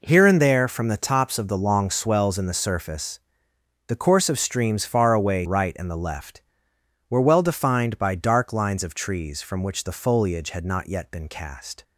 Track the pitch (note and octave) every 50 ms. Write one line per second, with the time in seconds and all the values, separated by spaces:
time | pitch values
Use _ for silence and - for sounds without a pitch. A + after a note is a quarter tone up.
0 | - - D#3+ F3+ G3 G3+ F#3+ E3+ C#3+ C#3 C3 B2+ B2+ B2 - - A2+ A2+ G#2+ -
1 | - - C3+ C3 C3 - - - G#2 G2 G#2 F#2+ G2 G#2 G#2 G2+ G2 F#2+ - -
2 | - A2 G#2+ G#2 G2+ G2+ F2+ G2+ F#2+ F2+ F2+ - - G2+ F#2 E2 - - D#2 D#2+
3 | - - - - _ _ _ _ _ _ _ _ _ _ _ _ _ - - -
4 | - F3 F#3 F#3+ - - D3 - - - - B2+ A#2 A2 G#2+ G2+ - - - A#2+
5 | A#2 A#2 A2+ A2 G2+ G2+ G2 F#2 F2+ E2+ F#2+ G2 F#2+ F2+ - - F#2 F2+ E2 E2
6 | F2 E2 D2+ C#2+ - - _ - _ _ _ _ _ _ _ _ _ _ _ _
7 | _ _ A#2+ B2+ B2+ D3 D#3+ F3 F3+ F3 D#3 - - C3+ B2+ B2 A#2+ A#2 A2 _
8 | G#2 F#2+ F#2+ F2+ - A2+ A2+ B2 A#2+ - - A2 G#2 G2+ G2 F#2 F#2 E2+ - -
9 | - - G2 F2 D#2+ D2 D2 - - - F#2+ F#2 F#2 G2 F#2+ - - F#2 - -
10 | - B2+ A#2+ A#2 G#2+ F#2+ E2+ E2 D#2 - - F2 E2+ F#2 F#2+ F#2 - - F#2+ F2+
11 | D#2+ _ - E2+ D#2+ D#2 - - F2 D2 C#2 - - - - - _ _ _